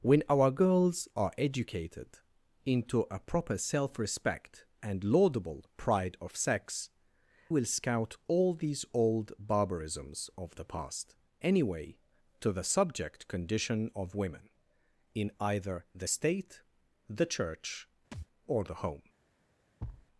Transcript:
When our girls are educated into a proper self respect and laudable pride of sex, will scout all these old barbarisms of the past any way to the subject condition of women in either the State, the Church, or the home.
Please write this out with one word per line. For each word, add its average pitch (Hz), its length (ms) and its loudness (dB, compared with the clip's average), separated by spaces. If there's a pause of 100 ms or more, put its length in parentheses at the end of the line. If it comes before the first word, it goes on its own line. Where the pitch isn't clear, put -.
When 143 240 8
our 139 220 6
girls 180 640 4
are 98 220 2
educated 113 800 -4 (460)
into 123 360 2 (100)
a 98 80 -6
proper 170 400 -2
self 139 400 -2
respect - 680 -4 (160)
and 98 220 -4
laudable 110 640 2 (120)
pride 95 420 0
of - 160 -12
sex, - 540 -4 (580)
will 139 180 2
scout 113 520 -2 (100)
all 180 260 4
these 151 400 -4
old 113 460 2
barbarisms 85 1000 -2
of 90 160 -10
the 82 120 -12
past - 500 -10 (240)
any 180 240 2
way 82 360 -4 (400)
to 107 140 0
the 90 100 -4
subject - 640 -2
condition 110 680 -2
of 95 200 -6
women 98 340 -4 (640)
in 104 180 -2 (100)
either 98 520 -2
the 92 140 -8
State, - 560 -2 (480)
the - 180 0
Church, - 640 -6 (560)
or 110 200 0
the 87 100 -10
home. 76 280 -6 (1160)